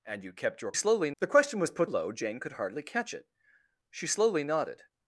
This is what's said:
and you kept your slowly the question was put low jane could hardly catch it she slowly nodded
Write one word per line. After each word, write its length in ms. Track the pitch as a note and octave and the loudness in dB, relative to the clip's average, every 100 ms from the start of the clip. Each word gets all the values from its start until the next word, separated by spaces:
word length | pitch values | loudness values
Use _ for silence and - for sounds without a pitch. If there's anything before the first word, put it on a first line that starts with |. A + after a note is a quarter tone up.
and 200 | - G#2 | -8 -8
you 100 | F#2 | -8
kept 280 | F2+ A#2+ - | -2 -4 -2
your 100 | A2 | -4
slowly 380 | - G3+ A3+ D3+ C#3+ | 0 2 4 2 -2
the 80 | F3+ | 4
question 340 | C#4+ C#4+ G#3+ | 6 6 0
was 120 | E3 | 0
put 180 | - | 2
low 280 | E3+ G2+ E2+ | 0 2 -2
jane 260 | A2 A2 G#2+ | -4 -6 -4
could 140 | D3+ | -10
hardly 300 | - G2 A2+ | -4 -4 -4
catch 300 | - A#3 A#3 | -4 -6 -4
it 160 | - - _ _ _ _ _ _ | -10 -16 _ _ _ _ _ _
she 180 | - F3+ | -10 -4
slowly 380 | - A3+ E3+ | 2 4 2
nodded 380 | C#3+ D#3 C#3 - - _ | 0 0 -2 -6 -18 _